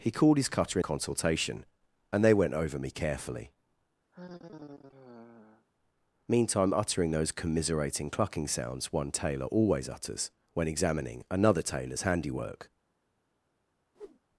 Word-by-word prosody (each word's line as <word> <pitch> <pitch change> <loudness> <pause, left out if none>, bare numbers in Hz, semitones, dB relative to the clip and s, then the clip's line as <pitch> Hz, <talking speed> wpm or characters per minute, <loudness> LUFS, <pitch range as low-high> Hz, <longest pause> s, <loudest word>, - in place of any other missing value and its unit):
He - - 0
called 155 +5 +6
his 135 -2 +2
cutter - - 0
consultation 80 -1 -1 0.5
and 100 +2 +2
they 110 0 +9
went 100 - +4
over 80 -2 -3
me 65 0 -6
carefully, - - -6 2.8
meantime 105 -5 +3
uttering 95 -5 +1
those 80 0 0
commiserating 80 -4 -1
clucking 75 - -2
sounds 65 0 -3
one 70 0 -2
tailor 65 -2 -2
always 100 - +2
utters - - -5 0.2
when 85 -2 -1
examining 80 -6 -2
another 95 -4 +4
tailor's 65 0 -4
handiwork. 90 -4 -3
80 Hz, 110 wpm, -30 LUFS, 70-100 Hz, 2.8 s, they